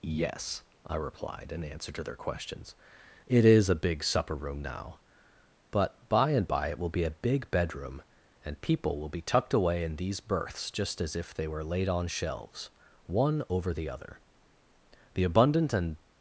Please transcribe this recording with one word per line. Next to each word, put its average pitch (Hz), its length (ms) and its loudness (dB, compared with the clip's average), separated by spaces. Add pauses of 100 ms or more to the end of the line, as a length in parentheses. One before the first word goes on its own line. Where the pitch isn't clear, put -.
"Yes," 78 600 -4 (240)
I 80 80 -4
replied, - 560 -8
in 80 140 -6
answer 76 280 -10
to 82 100 -8
their - 120 -8
questions; - 600 -10 (500)
"it 120 220 6
is 107 240 10
a 85 140 2
big 82 200 0
supper - 300 -2
room 71 260 -6
now, 64 400 -10 (720)
but - 400 0
by 131 220 4
and 104 140 2
by 71 220 -2
it 71 100 -4
will 85 120 -2
be 85 140 0
a 80 180 -4
big 131 280 -2
bedroom, 69 520 -2 (420)
and 73 160 -8
people 76 400 0
will 76 80 -6
be 85 140 -6
tucked - 320 0
away 87 280 2
in 80 140 -4
these 92 240 -4
berths, - 500 -4
just - 300 -4
as 82 160 -2
if - 160 -6
they 80 140 -4
were 78 180 -6
laid 92 240 0
on 87 200 0
shelves, 65 600 -6 (360)
one 139 440 0
over 90 240 0
the 80 160 -4
other." - 320 -12 (960)
The 92 80 2
abundant 135 500 6
and 87 240 0 (240)